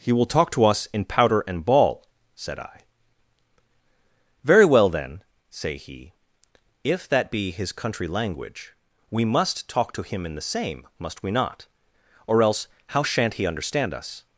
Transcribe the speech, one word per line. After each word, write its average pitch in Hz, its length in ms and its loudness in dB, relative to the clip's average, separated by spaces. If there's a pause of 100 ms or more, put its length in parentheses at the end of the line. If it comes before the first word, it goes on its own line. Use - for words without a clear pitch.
"He 123 80 0
will 120 140 4
talk 165 260 2
to 117 140 4
us 104 260 2
in 104 140 -2
powder 113 360 2
and 87 220 -6
ball," 117 400 2 (320)
said 71 220 -10
I. - 280 -18 (1600)
"Very 196 220 8
well, 120 240 6
then," 78 340 -6 (280)
say 76 260 -8
he, 69 360 -18 (720)
"if 165 240 -2
that - 260 0
be 101 200 -4
his 90 220 -6
country 107 340 -6
language, 82 680 -8 (360)
we 113 140 0
must 143 420 -2
talk - 260 -2
to - 100 -8
him 92 220 -6
in 78 100 -8
the 73 60 -8
same, 113 460 -8 (120)
must 85 220 -10
we 98 100 -4
not? - 360 -4 (600)
or 113 140 4
else 107 280 2 (180)
how 143 160 -2
shan't 120 300 0
he 98 120 -2
understand 87 480 -2
us?" - 300 -12 (140)